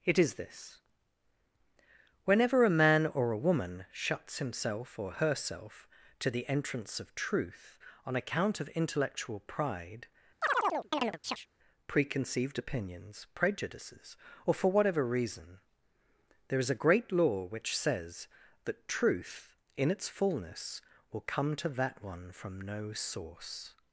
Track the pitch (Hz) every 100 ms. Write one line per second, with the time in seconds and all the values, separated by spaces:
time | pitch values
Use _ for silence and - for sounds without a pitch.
0 | - 175 147 - 90 - - - _ _
1 | _ _ _ _ _ _ _ _ _ -
2 | _ _ - 202 247 262 233 160 156 156
3 | 156 139 120 107 151 160 90 90 92 -
4 | - - - - 135 - 120 104 127 -
5 | 95 - 156 135 - 85 107 - - -
6 | - _ 135 117 - 139 - 127 101 -
7 | 101 - - 190 90 - - - - -
8 | - 127 - 156 202 - 147 165 165 147
9 | 131 - - 104 - - 104 90 85 113
10 | - _ _ _ - 480 427 320 - 302
11 | 233 165 - - - _ _ _ - 151
12 | 143 139 123 123 131 - - 127 95 87
13 | 98 - - - 180 202 90 - - -
14 | - - - - - 170 190 202 202 160
15 | 123 123 117 - 82 92 _ _ _ _
16 | _ _ _ _ _ 135 123 127 151 208
17 | - 175 165 98 90 110 - - 156 107
18 | 85 87 - - - _ - - - -
19 | 233 95 - - - _ _ - 139 196
20 | - - 196 143 87 92 - - _ -
21 | _ 107 - - 143 147 160 127 131 -
22 | 101 87 90 - 101 95 95 104 107 107
23 | - 104 82 82 - - - _ _